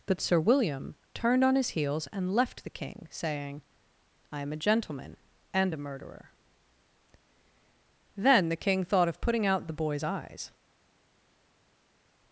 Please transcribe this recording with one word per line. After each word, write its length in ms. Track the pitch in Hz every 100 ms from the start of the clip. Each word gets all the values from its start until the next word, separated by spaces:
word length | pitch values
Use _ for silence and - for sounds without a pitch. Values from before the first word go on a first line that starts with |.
But 160 | - 185
Sir 180 | - 170
William 560 | 170 277 190 135 139 - _
turned 300 | - 233 254
on 120 | 262
his 140 | 269 254
heels 380 | 170 143 151 -
and 220 | 202 180
left 300 | 208 254 -
the 60 | -
king, 380 | - 135 - -
saying," 500 | - 160 147 143 143 _ _ _ _ _ _ _
I 100 | 143
am 100 | 143
a 40 | 156
gentleman 600 | 202 220 - 143 78 - _ _ _
and 220 | 190 190
a 40 | 151
murderer." 540 | 143 135 - - - _ _ _ _ _ _ _ _ _ _ _ _ _ _ _ _ _ _ -
Then 340 | 233 240 165
the 60 | 165
king 280 | - 190
thought 240 | 185 190 170
of 140 | -
putting 240 | - 226 202
out 220 | 190 165
the 60 |
boy's 300 | 156 156 147
eyes. 480 | 156 185 - - - _ _ _ _ _ _ _ _ _ _ _ _ _ _ _ _ _ _